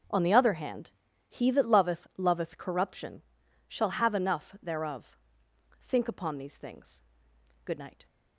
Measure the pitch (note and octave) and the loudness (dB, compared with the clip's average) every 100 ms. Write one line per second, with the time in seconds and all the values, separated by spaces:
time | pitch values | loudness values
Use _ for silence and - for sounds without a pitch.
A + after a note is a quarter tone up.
0 | _ G3 F3 G#3+ B3 D#3+ D3 G2+ - _ | _ 0 6 6 4 0 -6 -10 -14 _
1 | _ _ _ - A#3+ B3+ A#3 G#3+ F3 E3+ | _ _ _ -2 2 2 6 6 6 -2
2 | - - F3+ E3+ E3 - - F3+ F#3+ - | -8 -2 0 0 -2 -6 -4 -2 -2 -4
3 | B2+ F2+ _ _ _ _ _ - G3+ F3+ | -12 -12 _ _ _ _ _ -2 -2 0
4 | A3+ G3+ F#3 D#3 - - E3 D#3+ D#3 C3 | 0 2 0 -2 -4 -14 -6 -4 -4 -6
5 | - _ _ _ _ _ _ _ - B3+ | -12 _ _ _ _ _ _ _ -2 0
6 | A#3 - F3 C#3+ C#3 - C3 E2+ - - | 0 -4 -6 -6 -10 -12 -14 -14 -18 -20
7 | _ _ _ _ _ _ - D#3 C#3 _ | _ _ _ _ _ _ -8 -8 -8 _
8 | - _ _ | -20 _ _